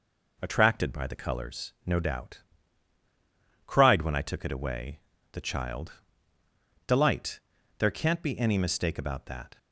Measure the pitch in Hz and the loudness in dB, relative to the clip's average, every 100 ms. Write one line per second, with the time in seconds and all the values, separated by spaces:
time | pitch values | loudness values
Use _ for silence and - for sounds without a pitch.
0 | _ _ _ _ - - 110 - 73 69 | _ _ _ _ -4 4 4 4 -2 -2
1 | 65 - 85 62 60 - - _ - 87 | -6 -6 -4 -4 -6 -10 -14 _ 0 0
2 | 82 64 - - _ _ _ _ _ _ | 0 -4 -8 -20 _ _ _ _ _ _
3 | _ _ _ _ _ _ - 143 135 98 | _ _ _ _ _ _ -2 6 8 6
4 | 78 73 - 87 76 67 69 60 64 73 | 2 -2 -4 -6 -6 -4 -4 -4 -8 -12
5 | _ _ _ - - 69 62 58 - - | _ _ _ -10 -6 -4 -4 -6 -10 -14
6 | _ _ _ _ _ _ _ _ - 127 | _ _ _ _ _ _ _ _ 0 2
7 | 147 82 - - _ _ _ _ 107 - | 4 0 -6 -12 _ _ _ _ 0 2
8 | 160 170 151 101 117 101 92 - 85 80 | -2 0 -4 0 0 2 0 0 -2 -2
9 | 73 67 - 64 58 - _ | -6 -6 -8 -12 -12 -20 _